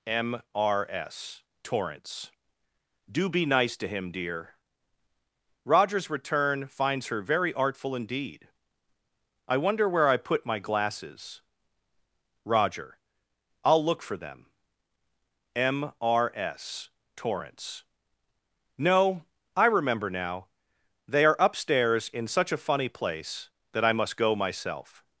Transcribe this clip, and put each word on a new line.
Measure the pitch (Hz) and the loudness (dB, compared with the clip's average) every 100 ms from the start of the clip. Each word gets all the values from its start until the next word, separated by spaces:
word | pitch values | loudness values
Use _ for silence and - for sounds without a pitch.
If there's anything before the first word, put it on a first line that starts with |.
| - | -2
M | 113 117 120 _ | -2 -2 -4 _
R | 104 107 101 101 | 0 2 2 -2
S. | 92 76 - - - _ _ | -6 -8 -12 -14 -16 _ _
TORRANCE. | - 117 87 71 - - - _ _ _ _ _ _ _ - | -4 -2 -2 -8 -14 -14 -16 _ _ _ _ _ _ _ -6
'Do | 113 190 | -4 -2
be | 175 | 0
nice | 151 135 120 - | 2 2 2 -2
to | 95 | -6
him, | 101 90 | -4 -6
dear.' | 90 87 85 85 _ _ _ _ _ _ _ _ _ _ _ | -6 -6 -8 -10 _ _ _ _ _ _ _ _ _ _ _
Roger's | 120 165 196 202 160 | 4 4 4 0 -4
return | 147 - 147 143 139 | -8 -2 0 0 -2
finds | 135 - 135 135 - | -6 -2 -2 0 -4
her | 113 | -6
very | 95 160 180 | 0 0 0
artful | 131 135 - 139 | 0 -2 -2 -6
indeed, | 131 107 131 131 73 - _ _ _ _ _ _ _ _ _ - | -6 -6 -6 -8 -12 -20 _ _ _ _ _ _ _ _ _ -2
'I | 131 | 0
wonder | 175 214 208 | 0 0 0
where | 175 147 | 4 4
I | 127 | 4
put | - 165 | 2 -2
my | 123 110 | 0 -6
glasses?' | 95 107 104 - 76 - - - _ _ _ _ _ _ _ _ _ _ | 0 0 0 -4 -14 -16 -18 -18 _ _ _ _ _ _ _ _ _ _
ROGER. | 104 113 101 87 65 - _ _ _ _ _ _ | 0 2 2 -2 -14 -20 _ _ _ _ _ _
'I'll | 131 160 | 2 4
look | 151 160 | 2 -4
for | - 95 | -6 -8
them.' | 76 65 _ _ _ _ _ _ _ _ _ _ _ | -8 -14 _ _ _ _ _ _ _ _ _ _ _
M | - 131 139 143 _ | -2 0 0 -6 _
R | 117 117 120 | 0 2 0
S. | 110 90 73 - - - _ _ | -2 -6 -8 -12 -14 -14 _ _
TORRANCE. | - 120 92 73 - - - _ _ _ _ _ _ _ _ _ - | -6 -4 -4 -6 -14 -16 -16 _ _ _ _ _ _ _ _ _ -2
'No, | 160 185 190 185 - _ _ | 4 4 4 0 -12 _ _
I | - 226 | 2 4
remember | 208 139 113 101 | 4 2 0 -2
now. | 92 90 90 - _ _ _ _ _ - | -2 -4 -6 -10 _ _ _ _ _ -2
They | 139 | 4
are | 156 156 | 4 6
upstairs | 196 - - 135 120 113 - | 2 2 0 2 4 2 -2
in | 120 113 | -6 -2
such | - 180 | 0 0
a | 151 | -2
funny | - 143 131 | 0 -2 -2
place | - 101 80 - - - _ _ | -4 -6 -4 -10 -12 -14 _ _
that | 113 | 2
I | 113 | 4
must | 113 104 - | 4 0 2
go | 110 | 2
myself. | 107 95 90 92 73 - - _ _ | 2 0 -2 -6 -8 -12 -20 _ _